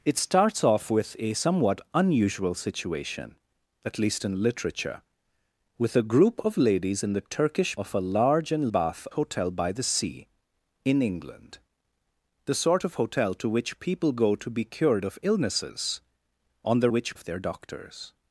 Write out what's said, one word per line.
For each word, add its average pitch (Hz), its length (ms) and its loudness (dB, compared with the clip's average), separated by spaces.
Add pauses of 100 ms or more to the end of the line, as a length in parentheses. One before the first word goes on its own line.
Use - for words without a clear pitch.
It 147 140 2
starts - 460 2
off 110 260 4
with 110 300 2
a 110 160 -2
somewhat 151 440 2 (140)
unusual 104 600 2
situation, 73 800 -6 (500)
at - 140 -6
least 107 260 0
in 95 160 -2
literature, - 640 -4 (720)
with 117 180 -2
a 123 60 8
group 131 420 4
of 214 140 -2
ladies 98 460 2
in 101 100 -2
the 101 140 -4
turkish - 500 -2
of - 180 -8
a 98 60 2
large 123 500 2
and 151 180 0
bath 90 460 -2
hotel 107 380 -2
by 90 220 -2
the 123 140 -6
sea, 67 420 -6 (560)
in 135 180 0
England, 80 580 -6 (840)
the 139 100 0
sort 175 280 2
of 180 120 -6
hotel 110 400 0
to - 140 -4
which 113 300 -2
people 175 320 -2
go 113 240 2
to 120 160 -8
be 113 140 -4
cured 113 400 0
of 95 180 -6
illnesses, 160 760 -4 (640)
on 120 160 4
the 120 100 4
which 117 300 -2
of - 140 -18
their 87 140 -6
doctors. - 720 -10 (160)